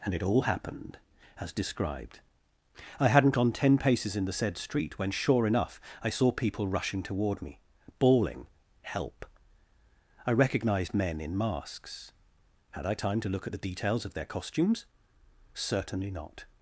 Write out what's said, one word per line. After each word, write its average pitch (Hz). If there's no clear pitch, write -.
And 92
it 90
all 107
happened -
as 87
described. 73
I 135
hadn't 135
gone 120
ten 139
paces 117
in 98
the 95
said 101
street -
when 98
sure 123
enough 107
I 113
saw 127
people 107
rushing 92
toward 101
me -
bawling 107
'Help.' -
I 123
recognised 110
men 90
in 80
masks: -
had -
I 101
time 104
to 101
look 95
at -
the 90
details 104
of 98
their 80
costumes? 175
Certainly 95
not! -